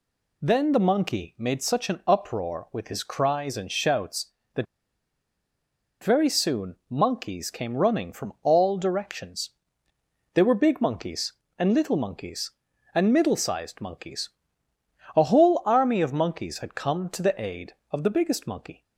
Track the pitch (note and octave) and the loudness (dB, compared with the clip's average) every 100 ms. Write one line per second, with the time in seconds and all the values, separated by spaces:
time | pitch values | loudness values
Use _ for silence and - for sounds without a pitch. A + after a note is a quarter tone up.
0 | _ _ _ _ D3 A#3+ D4+ B3+ F#3 G3+ | _ _ _ _ 0 2 4 4 4 2
1 | F#3 G2+ E2+ - A#2 C3+ - A#3 - F3 | 0 -4 -6 -6 -4 -2 -2 -2 -2 -4
2 | - G3 - A2+ E2+ E2+ - A#2+ - G#2 | 2 2 2 -4 -4 -6 -8 -10 -8 -10
3 | - - C#3 C#3+ C#3+ A2+ F#2 - D#3 C3 | -8 -2 0 0 -6 -8 -6 -2 0 0
4 | F2+ - - _ _ - A#2 _ _ _ | -2 -8 -10 _ _ -8 -8 _ _ _
5 | _ _ _ _ _ _ _ _ _ _ | _ _ _ _ _ _ _ _ _ _
6 | - C4 D4+ - - A#2+ F#2+ - _ B2+ | 2 4 4 2 0 0 -4 -10 _ 0
7 | A3+ C4 - F2+ - - A#2+ B2 G#3 G3 | 2 0 -6 -8 -10 -8 -6 0 2 2
8 | F2 - - - D3 E3 F#3+ G3 F#3 F#3 | -4 -10 -12 -4 2 4 4 0 -2 -2
9 | G3+ - F2+ F#2 - _ _ _ _ _ | -6 -14 -12 -10 -12 _ _ _ _ _
10 | _ _ _ - G#3 G#3+ D#4 C4+ E3+ G#2 | _ _ _ 4 4 6 2 2 -2 -2
11 | F#2 D#2+ - _ _ - F3+ B3 D4+ F#3+ | -8 -8 -8 _ _ -2 2 2 0 -2
12 | G#2 - - - - _ _ _ _ E3 | -2 -8 -12 -10 -12 _ _ _ _ 0
13 | G3 C#4+ D#4+ A#3 - - E2+ - F#2+ E2+ | 4 4 2 0 -2 -4 -8 -10 -12 -12
14 | E2 C#2+ - _ _ _ _ _ _ _ | -12 -12 -12 _ _ _ _ _ _ _
15 | - - D3+ B3 E4+ F4 G#3 B3 C4 A3 | 0 2 6 8 8 6 2 2 4 2
16 | D3+ C#3+ E3+ - F2+ - A2 - C#3 E3 | 0 0 -2 -2 -10 -8 -10 -6 -2 -2
17 | F3+ - F3+ - G#2 F2 F2 _ _ D3 | -4 -2 -2 -2 -6 -8 -14 _ _ -2
18 | F3+ C4+ E4 C4 - F#2 - - _ | 0 0 0 -2 -6 -10 -12 -20 _